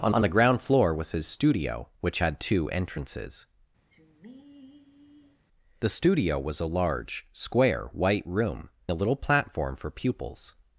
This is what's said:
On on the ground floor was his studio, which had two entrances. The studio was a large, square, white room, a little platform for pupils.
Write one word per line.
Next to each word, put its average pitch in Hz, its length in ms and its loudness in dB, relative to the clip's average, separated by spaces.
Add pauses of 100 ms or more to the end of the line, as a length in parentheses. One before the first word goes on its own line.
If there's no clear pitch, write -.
On 107 120 2
on 110 120 4
the 101 60 4
ground 117 320 4
floor 123 320 4
was 78 200 -4
his 78 160 -2
studio, 73 600 0 (120)
which - 180 -2
had 82 240 -2
two 82 300 0
entrances. - 760 -6 (2250)
The 110 100 0
studio 117 480 4
was 73 220 -2
a 82 80 -2
large, 80 640 -2
square, 82 600 0
white 95 320 0
room, 92 460 -4 (200)
a 87 60 0
little 101 220 0
platform 78 580 -2
for - 160 -10
pupils. - 640 -6 (240)